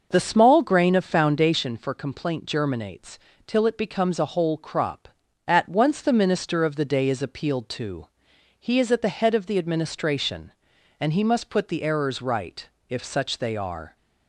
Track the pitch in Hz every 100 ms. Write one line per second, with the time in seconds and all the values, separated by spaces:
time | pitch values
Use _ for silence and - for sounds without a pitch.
0 | _ 180 - 220 233 311 247 185 180 185
1 | - 170 151 147 160 160 135 113 - 131
2 | 143 123 175 156 - 151 147 120 101 87
3 | - - _ _ - 214 220 220 220 -
4 | 185 175 147 175 160 156 - 165 107 76
5 | - _ _ _ - 170 - 180 277 294
6 | - 233 190 180 - 170 160 143 139 139
7 | 135 127 135 - 147 131 113 - 110 85
8 | - _ _ _ _ _ - 254 226 240
9 | 208 - 226 220 185 196 165 165 160 -
10 | 160 143 - 82 78 _ _ _ _ _
11 | 147 165 214 233 - 220 208 160 151 156
12 | 139 120 127 113 87 - - _ _ 123
13 | - 143 135 - 120 107 95 85 78 _
14 | _ _